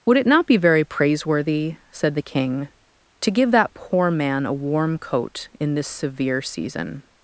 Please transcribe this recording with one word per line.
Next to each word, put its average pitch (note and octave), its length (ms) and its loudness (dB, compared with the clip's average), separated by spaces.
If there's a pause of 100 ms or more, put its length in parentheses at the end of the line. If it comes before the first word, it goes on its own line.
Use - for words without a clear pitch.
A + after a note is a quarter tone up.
"Would B3 120 6
it C4+ 80 2
not D4+ 220 4
be A#3+ 100 6
very E3 260 4
praiseworthy," D3+ 920 0 (160)
said D3+ 240 -2
the D3 80 -4
king, C3 460 -4 (500)
"to - 100 0
give A#3+ 220 2
that A3+ 220 2
poor F3+ 360 0
man C#3 360 0
a A2+ 80 -2
warm D3+ 440 -2
coat - 520 -6 (100)
in D3+ 140 -2
this D3 140 -4
severe C3+ 520 -4
season?" C3+ 640 -8 (220)